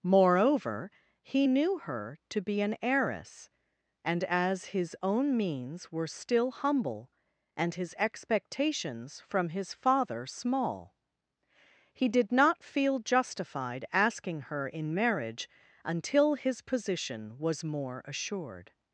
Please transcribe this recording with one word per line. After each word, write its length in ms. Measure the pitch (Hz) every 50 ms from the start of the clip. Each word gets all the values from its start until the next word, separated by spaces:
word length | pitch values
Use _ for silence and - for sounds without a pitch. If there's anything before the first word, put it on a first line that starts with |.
| -
Moreover 840 | 180 190 196 190 180 180 180 208 269 302 233 - 120 107 104 147 202 _ _ _ _ _ _
he 260 | _ - - 269 277
knew 340 | 262 254 269 302 359 392 330
her 400 | - - 131 113 104 110 143 _ _ _
to 120 | - 214
be 200 | 180 214 202 202
an 160 | 202 208 214 -
heiress, 680 | - 240 269 277 247 147 107 82 - - - - - _ _ _ _ _ _ _ _ _ _ _ -
and 180 | - 170 170 -
as 420 | - 175 180 180 185 190 185 -
his 300 | - - 196 175 165 - -
own 340 | - 190 202 233 277 294 262
means 540 | 233 208 180 147 131 123 127 156 175 - -
were 160 | 165 160 165
still 440 | 151 - - - - 240 233 240 262
humble, 600 | - - - 285 294 269 196 135 110 104 117 _ _ _ _ _ _ _ _ _ _
and 180 | 151 165 170 165
his 200 | 180 185 165 - -
expectations 1200 | 202 220 - - - _ 233 202 _ _ - - 285 311 294 - - 156 120 113 117 143 - -
from 280 | - _ - 196 175 165
his 260 | 151 196 190 - -
father 500 | _ - 262 262 269 247 - 233 113 123
small, 680 | - - - - 240 254 269 247 156 104 95 87 - _ _ _ _ _ _ _ _ _ _ _ _ _ _ _ _ _ _ _ _
he 160 | _ - 254 247
did 220 | 208 247 240 196
not 320 | 247 254 277 311 339 _
feel 360 | - - - 285 277 277 269 262
justified 880 | 214 - 247 254 247 - - - 170 - - 143 131 123 120 131 - -
asking 520 | - 185 202 233 - - - 185 165 151
her 260 | 127 - 151 143 139 131
in 240 | - 160 156 151
marriage 560 | 160 185 226 240 214 156 120 113 113 - - _ _ _ _ _ _ _ _
until 500 | 139 170 170 - - - 285 294 302 294
his 260 | 254 - 262 247 -
position 800 | _ - 262 247 - - 180 - - - 123 110 107 107 113 131
was 240 | 151 165 156 -
more 400 | 165 156 151 147 139 127 123 127 -
assured. 680 | - 143 - - - 214 190 160 123 95 90 90 - _ _ _ _